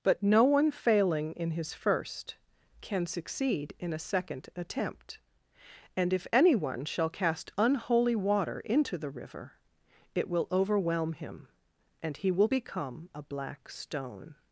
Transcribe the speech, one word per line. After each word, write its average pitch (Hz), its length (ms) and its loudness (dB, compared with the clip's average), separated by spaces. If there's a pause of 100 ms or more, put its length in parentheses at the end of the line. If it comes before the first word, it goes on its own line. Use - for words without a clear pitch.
But 190 200 4
no 208 200 6
one 285 280 6
failing 180 640 2
in 170 180 -2
his 160 220 -4
first - 640 -2 (440)
can 185 240 -2
succeed 170 760 -4
in 170 140 -4
a 160 60 -4
second - 560 -4
attempt, - 640 -6 (760)
and 180 180 2
if 185 200 -2
anyone 196 520 4
shall 165 240 0
cast 165 480 -2
unholy 240 580 2
water 190 460 0
into 254 360 0
the 147 120 -4
river, - 440 -12 (640)
it 180 140 -2
will 170 220 0
overwhelm 175 600 0
him 101 340 -10 (540)
and 160 160 -4
he 190 140 0
will 196 160 4
become 160 680 -4
a 151 80 -10
black 139 480 -8
stone." 127 680 -10 (160)